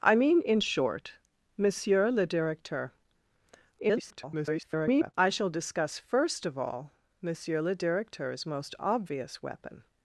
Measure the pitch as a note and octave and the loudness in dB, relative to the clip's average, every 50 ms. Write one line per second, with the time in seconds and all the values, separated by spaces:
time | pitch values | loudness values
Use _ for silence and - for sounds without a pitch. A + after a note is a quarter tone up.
0 | - - A3 A3+ C4 D4 E4+ E4+ - - A3 A3 - - - D#3+ C3+ A2+ E2 - | 6 6 6 6 6 6 6 4 4 4 2 2 2 0 0 2 2 0 0 -4
1 | _ - - - _ _ _ _ _ _ _ - G3+ G3+ G3 - - G#3 G3 G3 | _ -14 -20 -20 _ _ _ _ _ _ _ 0 0 2 2 0 2 4 4 4
2 | G3 A#3 B3+ A3 F#3 E3 F3 E3 D#3+ D#3+ D#3 - _ - D#3+ C3+ B2+ B2+ _ _ | 4 4 4 2 2 2 2 0 0 0 -2 -6 _ -6 -6 -4 -6 -6 _ _
3 | _ _ _ _ _ _ _ _ _ _ - _ _ _ _ _ - G#3+ G3+ B3 | _ _ _ _ _ _ _ _ _ _ -20 _ _ _ _ _ 0 2 2 2
4 | - - - - - C#3+ D#3+ D3+ D3+ D3+ D#3 D#3+ - _ - D#3+ D#3 D#3 E3+ C#4+ | -2 -8 -16 -14 -12 -6 -4 -4 -2 -2 -2 -4 -4 _ -2 0 2 2 2 2
5 | - - _ - F#3 F#3+ F#3+ - G#3+ F#3 D#3 D3+ D3+ - - F3 D#3 D3+ - - | 2 0 _ 2 2 2 2 0 -2 -2 -2 -4 -6 -4 -2 -2 -2 -2 -4 -12
6 | _ _ - - F#4+ D#4+ - - - E3+ C3 C3+ B2+ B2+ B2 A#2+ D3 D3 _ _ | _ _ 2 2 2 2 -2 -4 -6 -6 -4 -4 -6 -4 -6 -8 -10 -14 _ _
7 | _ _ _ _ - E3+ E3 - - - D#3+ D#3 D#3+ F3 G3 F3+ F3+ E3+ E3+ F#3+ | _ _ _ _ -6 -6 -6 -6 -4 -2 -2 0 0 -2 -2 0 0 0 0 0
8 | A3 _ - - C#3+ C3 B2+ B2+ - D#3+ D3 C#3 C#3+ - - - - G3 A3 B3 | -4 _ -10 -8 -6 -6 -6 -6 -6 -6 -6 -6 -8 -10 -12 -6 -2 0 0 0
9 | G3 - D3 C3+ B2 - - - - C3+ - - - - - - _ _ _ _ | -2 -4 -6 -6 -6 -8 -10 -10 -10 -10 -10 -10 -14 -16 -16 -16 _ _ _ _